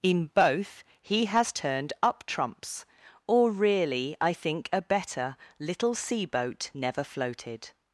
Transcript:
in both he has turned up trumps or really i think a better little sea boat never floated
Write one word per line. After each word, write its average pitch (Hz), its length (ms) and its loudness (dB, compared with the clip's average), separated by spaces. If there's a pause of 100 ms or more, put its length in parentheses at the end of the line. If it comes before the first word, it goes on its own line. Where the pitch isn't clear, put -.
in 175 240 4
both 175 560 2 (160)
he 220 260 0
has 226 260 2
turned 139 500 -2
up - 240 0
trumps - 600 -6 (400)
or 240 240 6
really 175 720 0
i 170 100 4
think 160 400 -4
a 185 100 0
better 135 540 -2 (240)
little 185 340 -2
sea 226 320 -2
boat 123 480 -4
never 131 300 -2
floated 123 680 -8 (220)